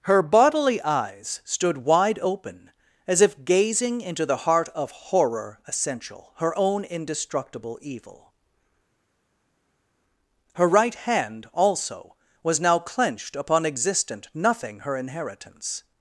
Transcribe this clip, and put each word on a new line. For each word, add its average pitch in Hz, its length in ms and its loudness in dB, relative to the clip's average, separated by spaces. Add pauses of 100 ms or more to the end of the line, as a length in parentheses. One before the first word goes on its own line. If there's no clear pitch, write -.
Her 196 180 6
bodily 254 580 4
eyes 107 640 -4
stood 170 340 -2
wide 175 440 2
open, 175 480 -6 (340)
as 185 160 2
if 196 240 4
gazing 220 560 2
into 165 240 -4
the 139 240 -2
heart 165 200 2
of 147 200 -6
horror 113 800 -2
essential - 720 -8
her 165 200 -2
own 196 280 0
indestructible 143 1000 -8
evil. 131 480 -14 (2250)
Her 175 120 4
right 220 260 4
hand 110 600 -4
also 170 640 -2 (260)
was 160 180 0
now 170 200 4
clenched 170 560 -4
upon 160 280 0
existent 147 680 -4
Nothing 156 460 -2
her 139 160 -4
inheritance! 131 880 -10 (160)